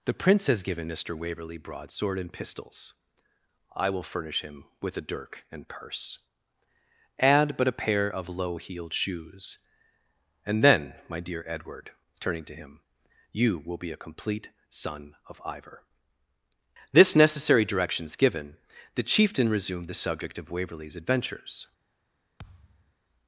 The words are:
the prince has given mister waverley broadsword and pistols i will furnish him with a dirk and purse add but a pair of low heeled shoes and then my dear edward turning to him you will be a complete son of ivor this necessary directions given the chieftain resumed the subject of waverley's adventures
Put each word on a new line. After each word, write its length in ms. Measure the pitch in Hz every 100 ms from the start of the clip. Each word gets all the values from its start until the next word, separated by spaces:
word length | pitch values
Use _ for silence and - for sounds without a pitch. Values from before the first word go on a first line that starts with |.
the 80 | -
prince 320 | - 185 202 -
has 160 | 110
given 240 | 95 82 82
mister 280 | 80 -
waverley 440 | 82 85 82 82 82
broadsword 580 | 78 71 76 - 101 95
and 160 | 87
pistols 640 | - - - - - - - _ _ _ _ _ _ _
i 160 | - 98
will 100 | 95
furnish 400 | 85 87 80 76
him 240 | 76 73 - _
with 160 | 95 -
a 40 |
dirk 420 | 76 78 67 - _
and 160 | 78 -
purse 500 | - - - - - _ _ _ _ _ _ _ _ _ -
add 360 | 135 143 147
but 120 | 131 127
a 120 | -
pair 320 | - 104 101
of 160 | 92 90
low 300 | 90 90 85
heeled 380 | - 87 82
shoes 640 | - - 87 80 - - - _ _ _ _ _ _ _ _
and 200 | - 110
then 320 | 139 95 69 - -
my 120 | 85
dear 260 | 87 82
edward 460 | 82 80 78 69 - _ _ -
turning 240 | - 82
to 100 | 76
him 240 | 78 71 73 _ _ _ _ _
you 300 | 104 120 85
will 140 | 80 85
be 140 | 85
a 160 | 76 -
complete 420 | 78 107 107 - _ _
son 420 | - - 76 73 _ -
of 120 | -
ivor 380 | 80 73 - - _ _ _ _ _ _ _ _ _ - -
this 220 | 147 185
necessary 480 | 156 151 147 - 127
directions 520 | 107 95 87 - 80
given 420 | - 131 78 73 76 _ - -
the 80 | -
chieftain 460 | 113 - 214 - 117
resumed 380 | 107 98 90 85
the 60 |
subject 460 | 85 90 80 82 -
of 100 | 80
waverley's 460 | 87 90 82 78
adventures 720 | 85 82 127 - - - - - _ _ _ _ _ _ _ - - - _ _ _ _ _